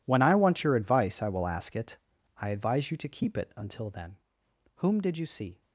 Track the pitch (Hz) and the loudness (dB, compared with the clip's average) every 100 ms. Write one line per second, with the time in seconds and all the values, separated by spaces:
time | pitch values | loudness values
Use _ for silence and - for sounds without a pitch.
0 | - 127 135 202 196 170 156 123 101 131 | 2 4 6 6 4 4 2 2 4 2
1 | 98 - 107 92 87 82 - 113 - - | 2 -2 -4 -2 -2 -4 -6 -8 -10 -14
2 | _ _ _ - 104 104 107 135 139 160 | _ _ _ -10 -6 -2 0 -2 -2 -8
3 | 147 - - - - - 104 - 107 95 | -8 -4 -4 -4 -8 -10 -12 -8 -10 -10
4 | 87 98 _ _ _ _ _ _ 180 214 | -14 -16 _ _ _ _ _ _ 0 2
5 | 185 165 160 - 98 - _ | 0 -4 -8 -8 -10 -12 _